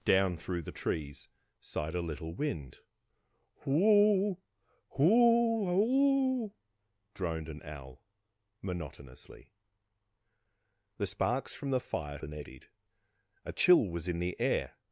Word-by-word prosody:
Down 95 -2 +3
through 85 +1 -4
the - - -7
trees 70 -3 -4 0.3
sighed 80 +3 -4
a 90 - 0
little 80 0 -5
wind. 85 - -4 0.9
"Whoo! 205 +4 +4 0.6
whoo! 230 - +5
whoo!" 255 +4 +2 0.6
droned 80 -4 -3
an 75 -1 -8
owl, 70 -4 -10 0.6
monotonously. 85 -9 -8 1.4
The 100 - -1
sparks 115 +7 -1
from 140 -1 -5
the 130 - +2
fire 75 - -5
and 75 -1 -7
eddied. 70 -4 -10 0.8
A - - -6
chill 175 - +6
was 85 0 -5
in 85 -1 -2
the 90 0 -3
air. - - 0
95 Hz, 115 wpm, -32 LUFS, -, 1.4 s, chill